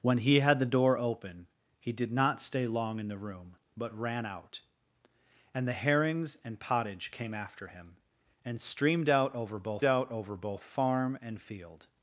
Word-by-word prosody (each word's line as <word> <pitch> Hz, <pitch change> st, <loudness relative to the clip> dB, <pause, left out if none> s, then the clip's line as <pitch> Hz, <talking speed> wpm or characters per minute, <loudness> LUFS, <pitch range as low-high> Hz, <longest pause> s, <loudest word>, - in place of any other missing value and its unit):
When 125 Hz, 0 st, +4 dB
he 140 Hz, +5 st, +7 dB
had 145 Hz, 0 st, +6 dB
the 130 Hz, -, +3 dB
door 130 Hz, +1 st, +5 dB
open 100 Hz, -7 st, -5 dB, 0.3 s
he 120 Hz, -, -4 dB
did 120 Hz, -1 st, -3 dB
not 135 Hz, +3 st, +3 dB
stay 130 Hz, -2 st, -1 dB
long 115 Hz, -1 st, -2 dB
in 105 Hz, -, -6 dB
the 105 Hz, -1 st, -7 dB
room, 90 Hz, -3 st, -12 dB, 0.2 s
but 115 Hz, -1 st, -7 dB
ran 120 Hz, 0 st, -3 dB
out, 95 Hz, -3 st, -10 dB, 0.9 s
and 130 Hz, -1 st, -2 dB
the 125 Hz, -, 0 dB
herrings 150 Hz, +3 st, +2 dB
and 110 Hz, -2 st, -10 dB
pottage 110 Hz, -7 st, -2 dB
came 115 Hz, -3 st, -7 dB
after 105 Hz, -2 st, -9 dB
him, 90 Hz, -1 st, -19 dB, 0.5 s
and 120 Hz, -2 st, -7 dB
streamed 150 Hz, +6 st, +1 dB
out 135 Hz, -1 st, +5 dB
over 110 Hz, -2 st, -6 dB
both 105 Hz, +5 st, -2 dB
out 130 Hz, -1 st, +4 dB
over 105 Hz, -2 st, -7 dB
both 100 Hz, 0 st, -8 dB
farm 130 Hz, 0 st, 0 dB
and 115 Hz, -4 st, -10 dB
field. 85 Hz, -6 st, -15 dB
120 Hz, 180 wpm, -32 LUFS, 105-130 Hz, 0.9 s, he